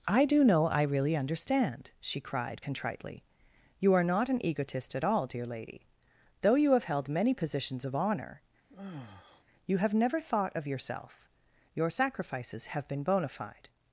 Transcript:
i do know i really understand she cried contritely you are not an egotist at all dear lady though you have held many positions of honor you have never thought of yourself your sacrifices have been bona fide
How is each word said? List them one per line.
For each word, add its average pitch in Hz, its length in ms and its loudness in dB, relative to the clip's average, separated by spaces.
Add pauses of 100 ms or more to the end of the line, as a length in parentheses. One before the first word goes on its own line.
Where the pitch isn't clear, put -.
i 226 180 4
do 294 180 4
know 170 220 6
i 147 160 0
really 143 340 0
understand 156 840 -2
she - 200 -6
cried 123 440 -6
contritely - 640 -8 (540)
you 190 160 4
are 180 80 4
not 185 260 2
an 262 160 0
egotist 139 500 -2
at 139 100 -2
all 185 220 2
dear 120 180 -6
lady 117 380 -10 (580)
though 214 140 6
you 285 180 6
have 240 120 4
held 139 240 -2
many 202 260 2
positions 135 500 -4
of 131 100 -4
honor 147 480 -2 (1200)
you 190 120 2
have 202 160 2
never 247 260 2
thought 208 360 -2
of 143 120 -4
yourself - 640 -8 (440)
your 160 160 0
sacrifices 160 800 -4
have 147 180 -6
been 139 160 -6
bona 175 260 0
fide - 420 -12 (240)